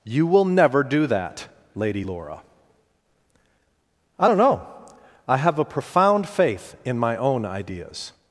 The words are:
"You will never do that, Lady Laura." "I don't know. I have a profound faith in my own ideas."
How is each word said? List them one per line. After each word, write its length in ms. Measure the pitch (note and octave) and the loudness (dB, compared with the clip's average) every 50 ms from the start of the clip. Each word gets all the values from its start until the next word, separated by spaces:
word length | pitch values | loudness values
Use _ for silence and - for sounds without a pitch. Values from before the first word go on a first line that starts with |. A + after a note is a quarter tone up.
| _ | _
"You 220 | A2 A#2 C#3+ E3 | -4 0 0 2
will 200 | E3 F#3 G3 G3 | 4 4 4 4
never 380 | F#3 F#3 F#3 E3+ C#3 B2+ C#3+ C#3 | 4 4 4 4 6 4 2 0
do 240 | B2 C#3 D3+ D#3 | 2 0 0 2
that, 400 | C3+ A2+ F#2+ F2+ D#2+ - - - - _ _ _ _ _ | 0 0 -2 -2 -6 -10 -14 -18 -18 _ _ _ _ _
Lady 280 | G2 G#2+ G#2+ G2+ G2+ | -4 -4 -4 -4 -4
Laura." 380 | F#2+ F#2 F#2 F2 D#2+ C#2+ D#2+ D#2 - _ _ _ _ _ _ _ _ _ _ _ _ _ _ _ _ _ _ _ _ _ _ _ _ _ _ _ _ _ _ _ _ _ _ | -6 -6 -8 -10 -10 -14 -14 -16 -18 _ _ _ _ _ _ _ _ _ _ _ _ _ _ _ _ _ _ _ _ _ _ _ _ _ _ _ _ _ _ _ _ _ _
"I 100 | - E3+ | 0 2
don't 120 | A3 A3 | 2 4
know. 240 | F#3 A3+ C#4 D3 F#2 - - - - - - - - _ - _ _ _ | 4 4 2 2 0 -6 -16 -20 -20 -20 -20 -20 -20 _ -20 _ _ _
I 100 | - B2+ | -2 -2
have 220 | C3+ D3 E3+ D#3+ D#3 | 2 2 0 0 0
a 60 | D3 | -4
profound 640 | - - D3 - - - F3+ F#3+ G3+ G#3 G#3 G3 - | -2 -4 -8 -8 0 2 4 4 4 4 2 -2 -4
faith 460 | - - F3+ C#3 G#2 F2+ - - - _ _ | 0 0 0 0 0 -4 -10 -18 -20 _ _
in 120 | B2 B2 | -6 -2
my 200 | A#2 A#2+ A#2 A#2 | -2 -2 -2 -2
own 280 | - B2 C#3 C3+ B2 G#2+ | -2 -2 -2 -2 -2 -4
ideas." 680 | F#2+ F#2+ G2 G2+ - F#2+ F2 E2 - - - - - _ _ _ _ | -6 -8 -8 -10 -10 -12 -12 -12 -14 -14 -16 -16 -16 _ _ _ _